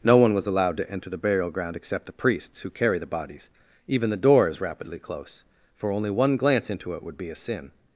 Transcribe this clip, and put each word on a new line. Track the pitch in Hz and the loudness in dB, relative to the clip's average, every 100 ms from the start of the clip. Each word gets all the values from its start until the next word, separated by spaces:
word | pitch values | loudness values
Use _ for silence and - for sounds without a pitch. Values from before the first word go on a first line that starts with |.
No | 113 123 | 8 8
one | 117 | 8
was | 101 98 | 4 0
allowed | 95 92 82 | 0 0 -2
to | - | -6
enter | 98 92 | -8 -8
the | 90 | -4
burial | 104 98 87 | 0 0 0
ground | 85 85 | -4 -6
except | 85 - 98 - | -8 -6 -8 -8
the | |
priests, | - 131 101 - - | -2 0 0 -6 -12
who | 95 | -12
carry | - 117 90 | -2 0 0
the | |
bodies; | 76 82 73 71 - _ _ _ - | -4 -6 -8 -14 -20 _ _ _ -4
even | 131 113 | -2 0
the | 101 | 2
door | 135 139 90 | 6 6 6
is | 76 | 0
rapidly | 92 80 - 82 | -6 -6 -10 -12
close, | - 78 69 - _ _ _ | -10 -10 -10 -20 _ _ _
for | _ 107 | _ -2
only | 101 107 | -2 -2
one | 101 135 131 | 0 2 2
glance | 139 127 - | 2 2 0
into | 95 90 | -8 -6
it | 82 | -8
would | 85 76 | -10 -10
be | 87 | -10
a | |
sin. | 78 - 101 69 _ _ | -8 -8 -8 -10 _ _